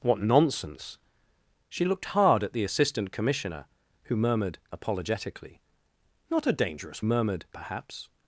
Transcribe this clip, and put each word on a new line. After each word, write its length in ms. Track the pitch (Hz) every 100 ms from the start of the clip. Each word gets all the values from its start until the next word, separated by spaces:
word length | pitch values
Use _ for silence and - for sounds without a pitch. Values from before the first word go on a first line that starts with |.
What 180 | 120 104
nonsense." 760 | 104 131 160 - 78 73 - - _ _ _ _ _ _ _
She 160 | -
looked 200 | 180 190
hard 380 | - 202 196 110
at 100 | 107
the 100 | 117
Assistant 480 | 101 - 143 - 98
Commissioner, 540 | - 113 143 92 78 - _ _ _
who 120 | -
murmured 440 | 110 117 117 98 85 _
apologetically: 920 | 90 - 95 87 95 98 - - - _ _ _ _ _ _ _
"Not 180 | 330 294
a 60 |
dangerous 500 | 123 95 78 78 -
murmured 440 | 107 120 110 90 -
perhaps." 580 | - - 98 - - - _